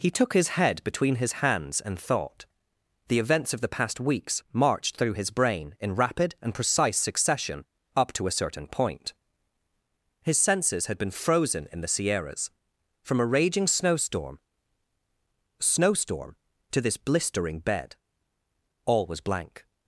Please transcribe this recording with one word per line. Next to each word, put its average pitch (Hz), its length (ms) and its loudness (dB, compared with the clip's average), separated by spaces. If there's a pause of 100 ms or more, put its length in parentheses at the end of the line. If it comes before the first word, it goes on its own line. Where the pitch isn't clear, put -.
He 180 80 4
took - 240 2
his 180 240 4
head 143 260 2
between 135 340 0
his 120 260 -2
hands 87 360 0
and 98 200 -4
thought; - 480 -4 (600)
the 120 120 2
events 139 340 2
of 117 80 -4
the 123 80 -2
past - 300 -4
weeks 131 420 -2 (100)
marched 123 460 2
through 117 160 2
his 98 180 -4
brain 104 520 -2
in 101 120 -2
rapid 123 480 0
and 113 120 -4
precise 123 440 2
succession - 680 -2 (320)
up - 160 2
to 95 120 -2
a 92 60 0
certain 76 360 -4
point: - 460 -4 (1080)
his 160 160 0
senses 180 480 2
had 104 120 -4
been 98 140 -2
frozen 156 640 0
in 85 80 -6
the 82 60 -4
Sierras. 98 640 -2 (540)
From 131 160 2
a 120 60 4
raging 175 420 2
snowstorm 92 720 -2 (1200)
snowstorm 101 800 0 (340)
to - 80 2
this 117 160 0
blistering 92 640 -2
bed 85 380 -4 (880)
all 110 200 2
was 82 140 -8
blank. 92 480 -6 (200)